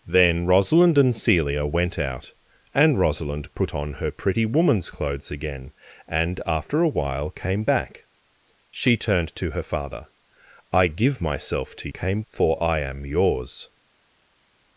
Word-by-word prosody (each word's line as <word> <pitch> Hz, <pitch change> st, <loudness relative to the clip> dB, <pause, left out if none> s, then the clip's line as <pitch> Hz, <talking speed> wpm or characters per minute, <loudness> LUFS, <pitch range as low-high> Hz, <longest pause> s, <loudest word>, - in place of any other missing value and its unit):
Then 85 Hz, -1 st, +4 dB
Rosalind 150 Hz, -, +5 dB
and 130 Hz, -4 st, +5 dB
Celia 75 Hz, -10 st, +2 dB
went 85 Hz, +4 st, -1 dB
out, 65 Hz, -3 st, -5 dB, 0.4 s
and -, -, +4 dB
Rosalind 75 Hz, 0 st, -1 dB
put -, -, -3 dB
on 75 Hz, 0 st, -4 dB
her -, -, -4 dB
pretty 100 Hz, +4 st, 0 dB
woman's 115 Hz, -, +2 dB
clothes 70 Hz, 0 st, -5 dB
again, 70 Hz, -3 st, -7 dB, 0.4 s
and 85 Hz, +3 st, -1 dB
after 80 Hz, -, 0 dB
a 170 Hz, -, +4 dB
while 70 Hz, -, -3 dB
came 95 Hz, +3 st, -3 dB
back. -, -, -1 dB, 0.6 s
She 125 Hz, -2 st, +3 dB
turned 90 Hz, -8 st, 0 dB
to -, -, -3 dB
her -, -, -4 dB
father 70 Hz, -3 st, -6 dB, 0.7 s
"I 90 Hz, 0 st, +6 dB
give 115 Hz, -, 0 dB
myself 75 Hz, -4 st, -2 dB
to -, -, -7 dB
came, 95 Hz, +3 st, -3 dB
for 80 Hz, -, 0 dB
I 80 Hz, -2 st, +1 dB
am 70 Hz, 0 st, -7 dB
yours." 60 Hz, -3 st, -1 dB
85 Hz, 140 wpm, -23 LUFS, 75-105 Hz, 0.7 s, I